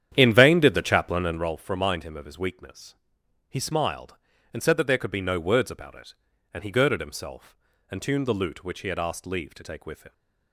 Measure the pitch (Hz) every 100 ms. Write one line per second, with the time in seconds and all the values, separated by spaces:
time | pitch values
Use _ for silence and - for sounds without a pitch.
0 | _ - 123 113 139 170 147 90 - 90
1 | - 87 87 82 85 78 - 92 95 87
2 | 82 78 73 80 92 - 69 - - _
3 | _ _ _ _ _ 135 - 156 123 67
4 | 62 _ _ _ _ 117 - 160 135 127
5 | 110 101 92 90 80 123 104 - 69 65
6 | - _ _ _ _ - 101 120 139 101
7 | 78 - 78 64 - _ _ _ _ 95
8 | - 139 127 101 90 - 90 - 101 87
9 | 85 - 90 92 73 - - 76 - 76
10 | - _ _ _ _